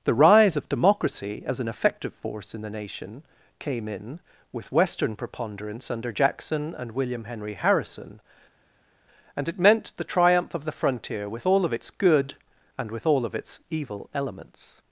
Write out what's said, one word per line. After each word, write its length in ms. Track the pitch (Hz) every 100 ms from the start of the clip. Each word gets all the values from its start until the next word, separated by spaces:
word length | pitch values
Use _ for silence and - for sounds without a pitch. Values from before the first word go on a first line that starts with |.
The 120 | -
rise 420 | 117 156 214 208 151
of 100 | -
democracy 760 | 120 170 208 110 - 101 107
as 140 | - 131
an 80 | 113
effective 460 | - 151 - 117
force 440 | _ 113 110 -
in 60 | 110
the 100 | 107
nation 520 | 107 104 - 104 117 - _ _ _
came 300 | - 123 107
in 320 | 101 104 160 _ _ _
with 180 | 117 -
western 460 | 139 185 - 135 107
preponderance 720 | 117 - 113 101 104 113 -
under 220 | 117 117
Jackson 600 | 107 139 - - 151 151 -
and 140 | 120
William 320 | 113 127 120
Henry 300 | 110 113 104
Harrison, 640 | 98 180 185 120 - - 110 _ _ _ _ _ _ _ _ _ _ _ -
and 120 | 139
it 120 | 190
meant 320 | 190 226 - -
the 60 |
triumph 520 | 165 - 175 180 - 160
of 80 |
the 80 | 151
frontier 560 | - 147 123 - 110 104
with 180 | 113 185
all 180 | 190
of 80 | 180
its 180 | 117 -
good 440 | _ 185 151 139 - _ _ _ -
and 140 | 120
with 160 | 113 165
all 180 | 143
of 120 | 113 110
its 240 | - - _
evil 400 | 160 127 101 -
elements. 680 | 143 139 95 - - - - _